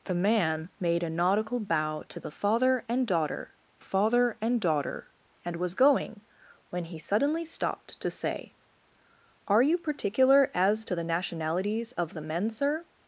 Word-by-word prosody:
The 185 - -2
man 175 -4 +1
made 170 -2 0
a 170 - -2
nautical 200 +8 +1
bow 155 -7 -1
to - - -5
the - - -8
father 235 +7 +1
and 250 +1 +1
daughter 165 -6 -1 0.3
father 225 +4 +2
and 235 +1 +1
daughter, 155 -6 -1 0.3
and 175 -1 -4
was 180 +1 -2
going, 260 -5 +3 0.5
when 175 -1 -3
he 165 -1 -9
suddenly 285 - +1
stopped 330 - -3
to - - -2
say: - - -3 0.9
'Are 210 +4 +6
you 315 +6 +3
particular 275 - +3
as 205 +4 +2
to 180 - -2
the 170 - -3
nationalities 175 +6 -2
of 175 -8 -3
the 155 - -7
men, 170 +7 -2
sir?' 285 +8 0
205 Hz, 155 wpm, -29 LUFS, 170-245 Hz, 0.9 s, Are